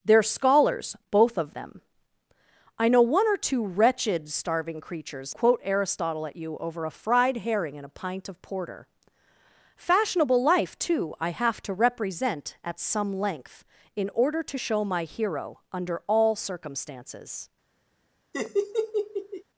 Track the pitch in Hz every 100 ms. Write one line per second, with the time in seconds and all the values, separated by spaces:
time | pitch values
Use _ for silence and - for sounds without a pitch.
0 | 190 220 208 - 262 285 226 110 - -
1 | _ 202 233 196 151 - 107 - _ _
2 | _ _ _ _ _ _ _ - 226 247
3 | 233 320 440 392 - 254 208 175 226 254
4 | 220 170 151 - - 165 160 156 - 170
5 | - 135 135 - 240 247 196 196 190 -
6 | 165 156 156 - 160 156 165 160 160 -
7 | - 247 254 240 202 214 160 143 143 -
8 | 185 190 196 175 - 190 175 92 - _
9 | _ _ _ _ _ _ _ _ - 370
10 | 427 359 269 247 262 339 190 - - 330
11 | 160 - 170 165 240 - - 185 240 240
12 | 196 170 254 151 - - 170 170 - 214
13 | 202 190 202 151 - - _ _ _ -
14 | 196 - 269 311 320 262 - 214 208 180
15 | 165 - 214 147 101 - _ 180 180 170
16 | - 220 220 214 - 180 151 139 - 127
17 | - 101 95 - - _ _ _ _ _
18 | _ _ _ 277 - 403 403 466 440 427
19 | - 392 - 349 _